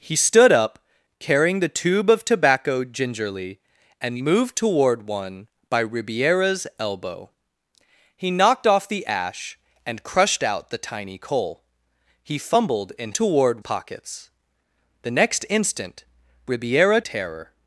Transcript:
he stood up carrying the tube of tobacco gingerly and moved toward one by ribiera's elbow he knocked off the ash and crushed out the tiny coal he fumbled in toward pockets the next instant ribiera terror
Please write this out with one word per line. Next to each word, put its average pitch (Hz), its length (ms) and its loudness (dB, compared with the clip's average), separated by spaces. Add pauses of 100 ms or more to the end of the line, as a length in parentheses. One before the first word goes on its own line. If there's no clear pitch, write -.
he 160 120 -6
stood 226 360 6
up 113 280 2 (400)
carrying 165 400 2
the 170 100 0
tube 190 400 0
of 226 160 4
tobacco 139 580 2
gingerly 107 760 -6 (420)
and 123 220 -6
moved 214 320 2
toward 135 520 0
one 98 400 -10 (220)
by 117 120 0
ribiera's 127 840 -2 (140)
elbow 92 500 -8 (880)
he 185 140 -4
knocked 196 340 2
off 196 220 4
the 202 180 -8
ash 95 540 -6 (260)
and 113 180 -10
crushed - 380 0
out 107 300 -4
the 117 80 -8
tiny 98 400 -12
coal 98 420 -6 (640)
he 147 160 -6
fumbled 127 580 0
in 113 160 -10
toward 135 500 2
pockets - 720 -10 (720)
the 120 80 -6
next - 380 0
instant 190 560 -4 (420)
ribiera 131 560 2
terror 82 480 -8 (140)